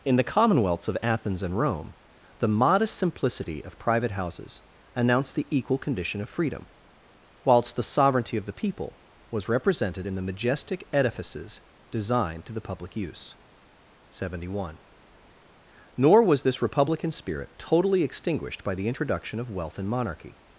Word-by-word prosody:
In 130 -3 +4
the 130 - +5
commonwealths 125 - +3
of - - -1
Athens 110 -5 -1
and 90 -1 -3
Rome, - - -1 0.5
the - - +2
modest 180 - +4
simplicity 125 - -2
of - - -15
private 115 +1 +1
houses 95 -4 -7 0.3
announced 125 +2 +2
the 150 - -1
equal 135 -2 +1
condition 95 -4 -3
of 105 - -8
freedom; - - -3 0.8
whilst 120 -1 +5
the 120 - -1
sovereignty 135 -5 +3
of 105 -3 -4
the - - -9
people 200 -3 -5 0.3
was - - -4
represented 100 - 0
in 100 - -4
the 95 - -5
majestic 120 - -2
edifices 135 -5 -1 0.3
designed 105 -7 -1
to 110 - -11
the 110 - -6
public 95 -2 -10
use; 95 -7 -7 0.7
seventy 90 +1 -7
one 85 -5 -7 1.2
nor 160 - +9
was 150 - +4
this 130 -1 +1
republican 160 +3 +1
spirit - - -6
totally 185 +3 +3
extinguished 135 - -3
by 100 - -2
the 95 +4 -3
introduction 130 -3 -3
of 120 0 -6
wealth 90 -5 -7
and 100 +1 -4
monarchy. 125 -2 -5
120 Hz, 150 wpm, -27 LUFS, 95-140 Hz, 1.2 s, nor